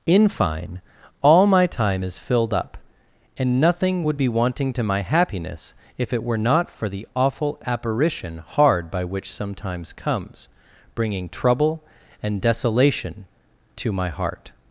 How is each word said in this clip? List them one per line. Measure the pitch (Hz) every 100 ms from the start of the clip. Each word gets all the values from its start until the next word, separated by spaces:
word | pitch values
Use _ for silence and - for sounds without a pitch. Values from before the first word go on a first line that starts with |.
In | - 190 214
fine, | - 85 78 87 90 _ _ - _
all | 143 170
my | 202 185 180
time | - 107 95
is | 92 -
filled | - 123 113
up, | 98 - - - _ _ _ _ -
and | 127 127
nothing | 160 170 185 180
would | 151 143
be | 131
wanting | 113 120 - 135
to | 123
my | 107 98
happiness | 90 160 180 95 82 82 - - - -
if | 123
it | 120
were | 120 113
not | 110 151 175
for | - 107
the | 98 -
awful | 127 135 - 147 -
apparition | - 120 117 110 160 - 85 80 -
hard | - 147 92 82
by | 92
which | 90 98 -
sometimes | - 101 98 98 90 87
comes, | - 151 113 85 - - _ _ _ _
bringing | - 110 98 90
trouble | - 127 127 151 160 _ - _ -
and | 107 101
desolation | 117 113 120 110 143 - 87 104 95 _ _ _ _ -
to | 117
my | 98 90
heart." | 80 90 - - _ _